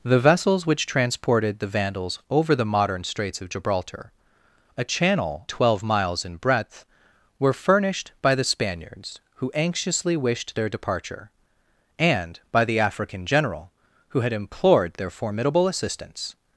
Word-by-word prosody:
The 125 +1 +5
vessels 180 +6 +5
which 155 -2 +1
transported 120 -5 +1
the 105 - -4
Vandals 95 -4 -3
over 155 +2 +4
the 120 - 0
modern 100 -3 0
Straits 95 0 -4
of 95 - -12
Gibraltar, 90 -1 -5 0.6
a - - -2
channel 190 +3 0
twelve 115 -5 +1
miles 100 -6 0
in 85 -2 -12
breadth, 125 +4 -1 0.5
were 135 -1 +4
furnished 195 +5 +2
by 135 -1 +5
the 130 -1 0
Spaniards, 90 -10 -3 0.2
who 130 0 -5
anxiously 175 +2 0
wished 120 -5 -2
their 110 -1 -1
departure; - - -7 0.7
and 115 - +2
by 115 - +4
the 110 -1 0
African 105 -3 -2
general, - - +1 0.4
who - - 0
had 120 0 -1
implored 105 - +3
their 95 -2 -6
formidable 125 - 0
assistance. 185 - -5
115 Hz, 140 wpm, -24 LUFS, 100-150 Hz, 0.7 s, The